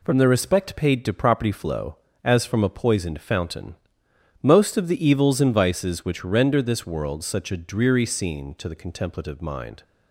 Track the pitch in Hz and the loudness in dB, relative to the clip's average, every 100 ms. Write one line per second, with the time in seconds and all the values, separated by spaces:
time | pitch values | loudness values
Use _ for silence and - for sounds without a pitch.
0 | - 131 131 127 - 190 - - 147 131 | 0 4 4 4 2 0 0 -2 0 0
1 | 117 98 123 113 110 - 80 58 58 - | -2 0 2 2 0 -4 -4 -4 -6 -12
2 | _ _ 123 120 - 117 101 - 120 104 | _ _ 2 2 2 0 0 0 0 0
3 | 87 76 - 101 85 - 50 - _ _ | -2 -10 -4 -2 -2 -8 -14 -18 _ _
4 | _ _ _ _ 127 180 208 - 170 180 | _ _ _ _ 6 6 6 -4 -4 0
5 | 156 139 143 131 135 107 92 90 92 87 | 2 4 4 4 2 4 2 0 -4 -4
6 | 90 87 90 107 135 143 120 117 - 80 | -6 -6 -2 2 2 2 -2 -4 -4 -6
7 | 73 76 - 101 - 90 85 101 123 127 | -4 -6 -6 -6 -6 -10 -6 0 2 2
8 | 117 - 92 73 69 - 87 80 90 - | 0 -4 -6 -6 -10 -10 -12 -10 -12 -8
9 | 90 - - 71 82 67 60 55 _ _ | -8 -8 -10 -8 -8 -8 -10 -16 _ _
10 | _ | _